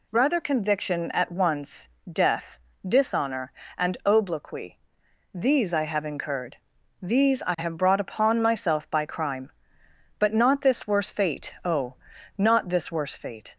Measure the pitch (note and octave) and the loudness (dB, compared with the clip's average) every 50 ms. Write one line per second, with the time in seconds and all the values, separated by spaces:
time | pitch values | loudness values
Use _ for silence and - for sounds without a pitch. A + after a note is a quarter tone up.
0 | _ _ - A3+ B3+ D4 F4 E4+ - - C#4+ A#3+ F#3+ G#3 G#3 G#3 - - F3 E3+ | _ _ 2 2 2 4 2 -2 0 0 0 0 2 2 0 0 0 -2 -2 -2
1 | E3+ - - - - - F3 F3+ F#3+ E3+ D3+ D3 C#3+ - - - - - _ _ | -2 -2 0 -2 -2 -2 0 0 2 2 2 -2 -2 -2 -2 -2 -2 -6 _ _
2 | _ F3+ D#3+ F#3+ F3+ D3 A#2+ - - - - - _ _ _ _ - F#3 G3+ C4 | _ -6 0 2 2 2 2 0 -4 -14 -20 -20 _ _ _ _ -4 2 2 4
3 | C4+ - - E3 C#3+ C3+ C3 C3 C3 - _ - - - - - F3+ F3+ F#3 - | 4 4 0 -2 -2 -2 -4 -6 -8 -8 _ -20 -20 -16 -6 -2 -2 -2 -2 0
4 | _ G3+ G#3 A3 G#3 F3+ E3+ D3 - - - C#3 G2 F2+ _ _ _ _ _ _ | _ 4 4 4 4 2 -6 -6 -6 -10 -10 -10 -10 -10 _ _ _ _ _ _
5 | _ _ _ _ _ _ - F3+ F3 C4 D4+ C#4+ G#3+ E3+ E3+ D#3 D#3 D3+ D#3 D#3 | _ _ _ _ _ _ -10 -2 0 2 2 2 2 2 0 -2 -2 0 -4 -4
6 | D3+ D3+ D3 C#3+ - D#3 C#3+ C3 B2+ B2 - _ _ _ _ _ _ _ _ _ | -4 -4 -6 -6 -4 -4 -4 -4 -6 -8 -14 _ _ _ _ _ _ _ _ _
7 | F#3 F3 A3+ C4+ C#4 C#4 C4+ B3 - F3 E3+ - E3+ E3+ E3 D#3+ F#3 F#3 G3 F#3+ | -4 0 2 2 4 2 2 0 -2 -4 -4 -2 -4 -6 -2 2 2 2 4 2
8 | F#3 - - - G#3+ A3 A3+ A#3 A3+ A3+ A3+ A3 - F3+ D#3 D3+ - _ - D3+ | 0 -6 -2 0 2 2 2 2 2 0 0 0 0 0 0 0 -2 _ -2 -2
9 | D3+ - - - D#3+ D3 C3+ C3 C3 C#3 _ _ _ _ _ _ - _ - _ | -2 -4 -6 -4 -4 -4 -4 -6 -10 -14 _ _ _ _ _ _ -20 _ -20 _
10 | _ _ _ _ G#3 G#3 G#3 A3 A#3 C4 C#4 C#4 - C4+ B3 - - - G#3 G3+ | _ _ _ _ 0 2 2 4 4 4 4 4 2 2 2 2 0 0 0 0
11 | G3 - - - G3 F3 C#3 - - - - - - F#3 E3 D3 B2+ B2 - _ | 0 -2 -2 0 0 0 0 -4 -10 -12 -12 -6 -2 0 0 0 0 -4 -8 _
12 | - - - - - - _ - G3 A3 A3+ A3+ - F3 F3+ F3 - - E3+ D#3+ | -20 -20 -20 -20 -20 -14 _ 0 2 4 4 2 2 0 0 0 0 0 -2 -4
13 | D3 - - - - C3 A#2 G#2+ _ - - | -2 -2 -6 -6 -6 -10 -10 -10 _ -16 -16